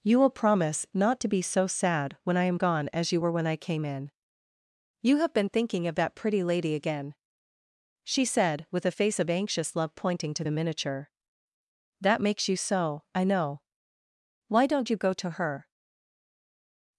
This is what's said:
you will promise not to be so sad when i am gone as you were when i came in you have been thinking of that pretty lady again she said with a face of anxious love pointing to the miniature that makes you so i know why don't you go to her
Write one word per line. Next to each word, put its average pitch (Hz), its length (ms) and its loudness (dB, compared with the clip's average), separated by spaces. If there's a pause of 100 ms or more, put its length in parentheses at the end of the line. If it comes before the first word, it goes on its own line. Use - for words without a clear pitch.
you 220 140 6
will 269 140 6
promise 185 640 0
not 214 240 2
to - 80 -4
be 196 160 0
so 190 240 0
sad 160 560 -2
when 180 120 0
i 180 100 4
am 180 120 2
gone 165 340 0
as 165 200 -2
you 170 100 2
were 170 120 2
when 165 140 0
i 160 120 0
came 156 260 -4
in 139 280 -6 (880)
you 269 160 4
have 320 160 0
been 202 160 2
thinking 214 380 -2
of 160 80 -4
that 165 200 0
pretty 208 280 -2
lady 170 300 0
again 143 420 -4 (880)
she - 200 0
said 170 480 0
with 180 140 -2
a 180 60 2
face 208 300 0
of 165 100 0
anxious 175 460 -2
love 160 200 -2
pointing 170 400 -4
to - 80 -6
the 156 100 -2
miniature 151 580 -4 (920)
that 196 180 2
makes 202 300 0
you 185 80 0
so 165 460 -2 (100)
i 185 100 0
know 170 380 0 (880)
why 233 160 4
don't 277 240 0
you 220 80 2
go 190 160 0
to 180 160 -6
her 151 360 -4 (1300)